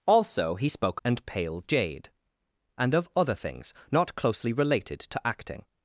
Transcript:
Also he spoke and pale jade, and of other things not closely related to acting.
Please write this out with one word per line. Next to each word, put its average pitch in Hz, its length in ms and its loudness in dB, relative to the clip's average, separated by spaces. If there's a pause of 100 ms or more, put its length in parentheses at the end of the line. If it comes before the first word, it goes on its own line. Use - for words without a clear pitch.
Also 180 500 4
he 127 140 0
spoke - 360 0
and 120 220 0
pale 85 420 -4
jade, 92 420 -2 (680)
and 127 160 2
of 170 220 0
other 143 200 2
things 65 380 -10 (180)
not 165 240 2
closely 117 380 0
related 135 460 0
to - 260 -8
acting. - 400 -6 (200)